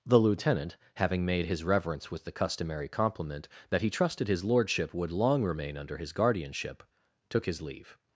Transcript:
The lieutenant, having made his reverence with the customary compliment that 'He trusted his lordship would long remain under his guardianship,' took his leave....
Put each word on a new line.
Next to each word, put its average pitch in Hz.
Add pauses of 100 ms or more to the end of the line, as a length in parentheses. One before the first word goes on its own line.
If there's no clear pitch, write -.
The 120
lieutenant, 104 (180)
having 90
made 90
his 82
reverence 85
with 82
the 78
customary 80
compliment 78 (220)
that 90
'He 107
trusted 160
his 101
lordship 104
would 85
long 120
remain 76
under 71
his 82
guardianship,' 98 (460)
took 113
his 87
leave.... 69 (180)